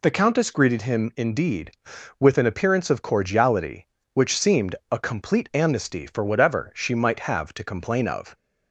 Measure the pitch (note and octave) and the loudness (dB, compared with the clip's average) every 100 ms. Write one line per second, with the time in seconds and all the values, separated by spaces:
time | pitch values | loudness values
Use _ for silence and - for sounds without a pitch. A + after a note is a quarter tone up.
0 | D#3+ - G#3+ A#3 A3 - C3+ A#2+ A2+ A#2 | 0 2 2 2 -2 2 2 2 -2 -2
1 | A2 - A2+ A2 F3 F#2+ D2+ _ - - | -2 -4 -4 -2 -2 -4 -8 _ -20 -20
2 | - _ C3+ C3 A#2+ - F#3+ F#3+ - C3 | -20 _ 6 6 0 2 0 0 0 -4
3 | - G#2+ F#2 G#2 B2+ G#2 D#2 A#1+ _ _ | 0 -2 2 2 4 2 -2 -12 _ _
4 | _ - B2+ - G#3 E3+ F#2+ D#2 _ A#2 | _ 0 0 2 2 2 0 -6 _ -6
5 | - A2 - A3 A3 C#3+ E3 A#2+ - F2+ | -4 -8 -2 -2 0 0 0 0 -4 -10
6 | C#2+ - G#2 G#2+ D#3 G#2+ - - - A#2 | -8 -6 -2 4 4 2 -8 -8 -4 0
7 | A#2 A2+ - F#2+ D#2 - - F#2 F2 A#2 | 0 -2 -4 -4 -6 -12 -10 -8 -4 -2
8 | G#2+ G1+ - - _ _ _ | -2 -6 -12 -20 _ _ _